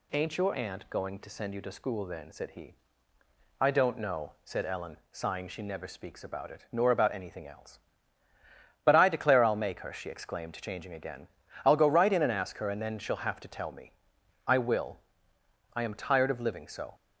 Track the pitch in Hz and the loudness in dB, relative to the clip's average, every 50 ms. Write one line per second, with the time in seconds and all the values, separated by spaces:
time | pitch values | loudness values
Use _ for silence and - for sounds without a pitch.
0 | _ _ - 147 156 160 - - 185 196 208 - 117 101 95 95 - - - 101 | _ _ -2 -2 -2 -2 0 0 0 0 0 -2 -4 -4 -6 -8 -10 -4 -2 -2
1 | 95 95 98 95 - 104 - - 107 98 98 101 95 101 90 - - 131 113 107 | -2 -2 -6 -8 -12 -14 -8 -6 -6 -4 -4 -6 -8 -8 -12 -6 -4 -4 -2 -2
2 | 98 90 87 80 73 78 - - - - - - 78 67 - _ _ _ _ _ | -4 -4 -6 -8 -8 -12 -8 -8 -8 -8 -8 -14 -14 -14 -18 _ _ _ _ _
3 | _ _ _ _ _ _ _ _ _ _ _ _ 127 139 135 139 131 123 117 120 | _ _ _ _ _ _ _ _ _ _ _ _ 2 4 6 4 4 4 2 -2
4 | 107 98 90 78 76 - - _ _ - - 110 92 82 95 90 87 85 78 - | -4 -2 -2 -4 -4 -8 -12 _ _ -4 -4 -2 -2 -2 -4 -6 -6 -8 -12 -16
5 | _ _ _ - - 104 95 92 92 95 - - 104 101 98 92 92 92 - - | _ _ _ -4 -2 -2 -2 -2 -6 -8 -8 -8 -6 -6 -6 -6 -6 -10 -12 -12
6 | - 87 - - - - - 71 73 - 76 - - _ - 117 120 123 120 110 | -12 -14 -12 -14 -12 -10 -8 -8 -8 -10 -14 -16 -14 _ -2 2 4 4 4 4
7 | 110 104 - 95 92 85 - 92 78 71 73 - - - - _ _ _ _ _ | 2 2 0 -4 -10 -10 -12 -12 -12 -12 -16 -18 -20 -20 -20 _ _ _ _ _
8 | _ _ _ _ _ _ _ _ _ - - - - _ _ _ _ 151 147 160 | _ _ _ _ _ _ _ _ _ -20 -20 -20 -20 _ _ _ _ 6 8 8
9 | 180 190 175 151 - 151 135 127 120 113 107 107 110 98 90 - - 71 - - | 8 6 4 2 4 6 6 8 8 6 4 2 -2 -2 -4 -6 -10 -10 -10 -10
10 | - - 71 - - - 95 87 82 82 80 - - 110 95 90 80 92 87 80 | -10 -10 -10 -10 -8 -8 -8 -6 -6 -8 -12 -10 -8 -8 -8 -8 -8 -10 -12 -10
11 | 78 80 73 65 76 - _ _ _ _ - - - 135 151 143 156 151 143 170 | -10 -10 -10 -10 -14 -20 _ _ _ _ -20 2 4 4 6 8 6 6 8 6
12 | 190 208 202 175 156 127 110 98 92 - - - 110 101 101 104 110 110 110 104 | 6 6 4 4 4 2 2 0 -2 -4 -4 -4 -4 -2 -2 -2 -4 -4 -4 -6
13 | - - 113 98 - 110 101 - - 98 - - 92 78 71 67 64 - _ _ | -4 -4 -4 -2 -2 -6 -6 -6 -12 -14 -8 -8 -8 -8 -8 -12 -18 -18 _ _
14 | _ _ _ _ _ _ _ _ _ - 127 131 120 120 117 95 71 65 - - | _ _ _ _ _ _ _ _ _ 2 2 4 4 2 2 0 0 -4 -10 -16
15 | _ _ _ _ _ _ _ _ _ _ _ _ _ _ _ 120 120 110 104 - | _ _ _ _ _ _ _ _ _ _ _ _ _ _ _ -4 -4 -4 -4 -8
16 | - - 139 131 131 135 135 117 120 117 95 85 76 - - - 76 58 - _ | 0 2 4 4 4 2 0 0 -2 -4 -4 -4 -12 -12 -10 -10 -10 -10 -10 _
17 | _ _ _ _ | _ _ _ _